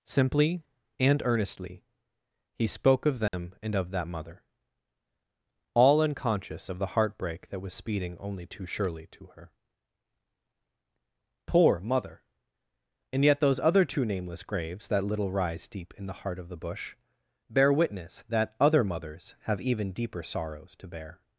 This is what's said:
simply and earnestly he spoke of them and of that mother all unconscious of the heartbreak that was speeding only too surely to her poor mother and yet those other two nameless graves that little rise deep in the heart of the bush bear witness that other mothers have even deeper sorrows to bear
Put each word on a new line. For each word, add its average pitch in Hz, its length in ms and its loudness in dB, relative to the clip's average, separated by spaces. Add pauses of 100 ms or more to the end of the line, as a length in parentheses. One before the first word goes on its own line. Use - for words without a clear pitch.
simply 147 580 2 (380)
and 139 240 4
earnestly 95 600 -2 (680)
he 113 140 0
spoke - 380 2
of 135 140 0
them 90 440 -4
and 110 100 -2
of 92 160 0
that 90 180 -4
mother 82 360 -10 (1300)
all 139 280 6
unconscious 113 680 -2
of 90 100 -6
the 92 160 -4
heartbreak 101 560 -2
that 95 120 -6
was 95 120 -8
speeding 92 440 -4
only 95 280 -8
too - 200 -10
surely 82 400 -4
to - 220 -20
her - 260 -20 (1900)
poor 147 340 6
mother 110 440 -4 (880)
and 139 100 4
yet 143 160 6
those 139 200 4
other 165 260 4
two - 180 -2
nameless 90 400 -4
graves 87 440 -4
that 101 180 2
little 101 260 -2
rise 87 360 -2
deep - 280 -10
in 98 100 -10
the 95 140 -10
heart 90 200 -6
of 85 100 -12
the 87 80 -8
bush 87 380 -8 (540)
bear 135 220 4
witness 104 560 -2
that 110 320 0
other 143 240 6
mothers 85 580 -6
have 101 200 -2
even 107 300 0
deeper 90 320 -6
sorrows 78 540 -8
to 92 100 -14
bear 80 340 -12 (160)